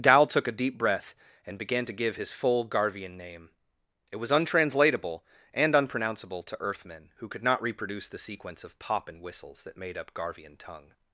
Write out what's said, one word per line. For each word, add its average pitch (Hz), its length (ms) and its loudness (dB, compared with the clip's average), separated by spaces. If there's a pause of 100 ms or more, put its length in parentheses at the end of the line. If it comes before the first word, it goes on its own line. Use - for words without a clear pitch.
Dal 135 240 10
took 143 220 0
a 120 40 -2
deep 127 260 -2
breath 107 360 0 (320)
and 98 140 -10
began 123 260 -2
to 113 80 -10
give 110 220 -2
his 104 180 -6
full 123 340 2
Garvian 98 500 -2
name. 85 340 -14 (600)
It 101 60 -8
was 113 140 -2
untranslatable 143 920 4 (300)
and 147 220 2
unpronounceable 110 680 0
to - 160 -10
Earthmen, 85 580 -8
who 110 120 -12
could 110 140 -10
not 127 180 2
reproduce 104 480 -6
the - 80 -10
sequence 92 460 -10
of - 160 -18
pop - 280 -2
and 82 140 -14
whistles 85 420 -12
that - 140 -14
made 90 220 -8
up - 160 -12
Garvian 82 440 -8
tongue. 78 360 -18 (200)